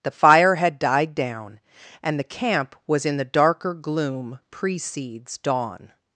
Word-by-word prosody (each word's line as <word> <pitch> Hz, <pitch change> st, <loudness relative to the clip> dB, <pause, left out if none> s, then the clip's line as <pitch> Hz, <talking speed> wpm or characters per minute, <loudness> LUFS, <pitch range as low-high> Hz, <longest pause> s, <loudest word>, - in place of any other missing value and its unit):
The -, -, -4 dB
fire 160 Hz, +5 st, +7 dB
had 170 Hz, -5 st, -1 dB
died 150 Hz, +3 st, +1 dB
down 110 Hz, -7 st, -7 dB, 0.4 s
and 150 Hz, -2 st, -3 dB
the -, -, -3 dB
camp 180 Hz, -, -3 dB
was 150 Hz, 0 st, 0 dB
in 145 Hz, -2 st, -1 dB
the 135 Hz, -, -3 dB
darker 160 Hz, +7 st, +2 dB
gloom 140 Hz, -6 st, -6 dB
precedes 140 Hz, -, -7 dB
dawn. 125 Hz, -5 st, -5 dB
145 Hz, 145 wpm, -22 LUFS, 130-160 Hz, 0.4 s, fire